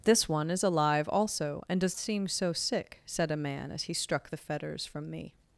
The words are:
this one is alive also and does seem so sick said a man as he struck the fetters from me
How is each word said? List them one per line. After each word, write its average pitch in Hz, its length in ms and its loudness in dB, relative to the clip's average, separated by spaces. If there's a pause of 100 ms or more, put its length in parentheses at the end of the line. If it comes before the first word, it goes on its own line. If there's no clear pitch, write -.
this 226 240 6
one 156 220 0
is 180 140 0
alive 151 460 4
also 170 600 0
and 185 100 2
does 180 160 2
seem 202 320 -2
so 180 240 0
sick - 540 -4
said 160 240 0
a 151 60 0
man 143 360 -4
as - 120 -6
he - 100 -6
struck - 360 -2
the 156 80 -8
fetters 151 480 -6
from 151 240 -10
me 160 260 -10 (220)